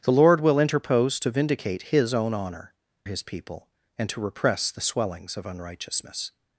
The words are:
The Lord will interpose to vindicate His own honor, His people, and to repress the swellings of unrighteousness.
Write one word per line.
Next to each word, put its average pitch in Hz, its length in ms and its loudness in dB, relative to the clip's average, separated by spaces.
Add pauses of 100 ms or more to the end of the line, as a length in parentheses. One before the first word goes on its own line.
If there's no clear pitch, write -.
The - 80 2
Lord 156 300 8
will 151 180 4
interpose 139 600 2
to - 100 0
vindicate 127 540 -2
His 127 300 2
own 113 200 0
honor, 92 400 -8 (320)
His 101 160 -8
people, - 480 -12 (300)
and 110 100 -2
to - 120 -8
repress 101 500 -2
the - 100 -14
swellings 90 560 -6
of 95 80 -12
unrighteousness. - 880 -10 (280)